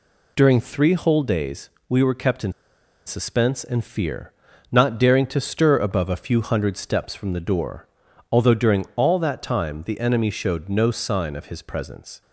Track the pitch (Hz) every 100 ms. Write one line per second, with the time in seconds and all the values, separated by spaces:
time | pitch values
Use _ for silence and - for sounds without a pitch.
0 | _ _ _ - 135 123 - - 151 180
1 | 165 156 127 87 69 71 - _ _ 127
2 | 131 123 135 120 101 - _ _ _ _
3 | - - - 120 120 135 - 123 - -
4 | 82 57 - _ _ _ _ 120 131 113
5 | 127 131 135 143 - - 156 143 95 98
6 | 87 90 - 117 107 113 104 95 - 101
7 | - - 101 87 87 92 69 - - _
8 | _ _ _ 120 120 113 113 101 95 -
9 | 139 180 160 131 - 117 80 76 82 104
10 | 120 120 110 - 101 82 92 101 117 117
11 | - 101 80 71 - 82 - 80 69 85
12 | - - _